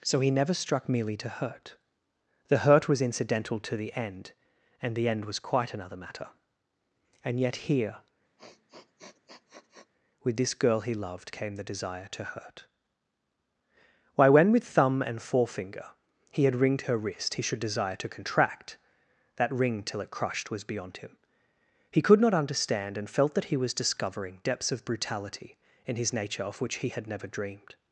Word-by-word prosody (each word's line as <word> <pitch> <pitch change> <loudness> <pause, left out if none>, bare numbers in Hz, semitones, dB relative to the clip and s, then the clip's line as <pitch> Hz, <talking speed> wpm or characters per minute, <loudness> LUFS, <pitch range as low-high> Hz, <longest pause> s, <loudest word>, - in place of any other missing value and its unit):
So 145 - +3
he 135 +1 +3
never 140 +6 +2
struck 150 -8 -2
merely 115 -4 0
to 120 +2 -7
hurt; - - -9 0.7
the - - +4
hurt 145 +2 +7
was 140 -2 +3
incidental 115 -2 -2
to 115 +3 -5
the 105 0 -7
end, 100 -6 -8 0.5
and 125 -3 -3
the 115 0 0
end 110 -2 -1
was 105 -1 -4
quite 125 -4 -1
another 90 -3 -11
matter. 90 -1 -12 0.9
And 125 0 -3
yet 125 +2 -2
here, 125 - 0 2.3
with 125 -3 0
this 130 0 0
girl 110 -1 +3
he 115 +1 -4
loved, 90 -3 -9
came 105 -1 -7
the 100 -1 -11
desire 95 -1 -7
to - - -8
hurt. - - -13 1.5
Why, 135 -1 +9
when 150 +8 +10
with 240 0 +5
thumb 135 - +3
and 115 -2 -6
forefinger 115 -6 -2 0.4
he 140 - +3
had 130 -2 +3
ringed 135 +1 +3
her 120 -3 0
wrist, 105 -1 -3
he - - -3
should - - -2
desire 100 -4 -2
to - - -7
contract - - 0 0.6
that 120 +2 0
ring 120 -5 0
till - - -5
it - - -12
crushed, - - -4
was - - -6
beyond - - -9
him. - - -18 0.7
He 160 - +4
could 210 +6 +9
not 230 -4 +5
understand, 135 - 0
and 105 0 -7
felt 140 +1 +2
that 200 - 0
he 150 - 0
was 125 -1 -1
discovering 95 -6 -2
depths 130 +3 -1
of 130 -2 -5
brutality 105 -4 -6 0.3
in 130 - -5
his 120 0 0
nature 105 -3 -3
of 100 +6 -8
which 120 -2 -2
he 130 - -3
had 120 -2 -8
never 105 -3 -8
dreamed. 100 0 -9
120 Hz, 170 wpm, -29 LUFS, 105-135 Hz, 2.3 s, when